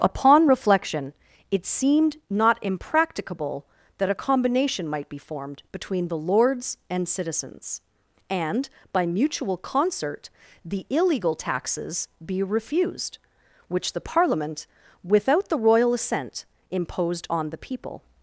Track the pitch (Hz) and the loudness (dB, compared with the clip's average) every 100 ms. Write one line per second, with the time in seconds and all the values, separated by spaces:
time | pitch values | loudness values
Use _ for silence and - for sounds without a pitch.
0 | 190 - 262 302 320 262 208 196 - 151 | 0 4 6 8 8 4 4 2 2 -6
1 | 139 _ _ _ _ 190 - - 269 294 | -6 _ _ _ _ -4 -4 0 2 4
2 | 311 - _ 196 220 - 196 185 - 311 | 2 0 _ 2 2 2 -2 -6 -2 0
3 | 320 - - 180 143 135 _ _ _ _ | 0 -4 -10 -6 -6 -6 _ _ _ _
4 | 190 196 - 262 247 247 269 - 165 151 | -2 -2 0 2 2 2 0 -2 -4 -6
5 | 143 143 - 151 139 143 _ 180 - 185 | -6 -12 -10 -10 -8 -12 _ -14 -4 -2
6 | 175 160 160 202 247 254 - - _ 180 | -2 -2 2 4 4 2 -6 -12 _ -4
7 | 175 - 165 156 131 - - - _ _ | -2 -4 -4 -6 -8 -16 -14 -14 _ _
8 | _ _ _ 185 160 208 285 - _ 185 | _ _ _ -4 0 -2 -4 -10 _ 0
9 | 175 175 294 - 214 180 - 269 349 - | 0 0 0 -2 -4 -4 -2 0 0 -2
10 | 147 - - _ - - 170 190 - 285 | -6 -8 -16 _ -20 -18 -8 -8 -2 2
11 | 370 269 175 160 - 131 - - 151 175 | 2 2 0 -2 -4 -4 -4 -8 -6 -8
12 | - _ 160 190 190 214 - 311 226 - | -10 _ -6 -4 0 -2 0 0 0 -4
13 | - - _ _ _ _ _ 180 - 175 | -12 -12 _ _ _ _ _ -4 -4 -8
14 | - 320 349 165 151 151 - _ _ _ | -2 0 2 2 -2 -6 -14 _ _ _
15 | 175 208 254 320 - 277 220 226 240 240 | 2 2 4 2 2 2 4 6 4 0
16 | - 180 127 - - _ _ 180 170 - | -2 -4 -4 -12 -16 _ _ -4 -4 -2
17 | 170 170 - 170 156 131 - 262 - - | -2 -2 -4 -4 -2 -8 -10 -10 -8 -12
18 | _ _ | _ _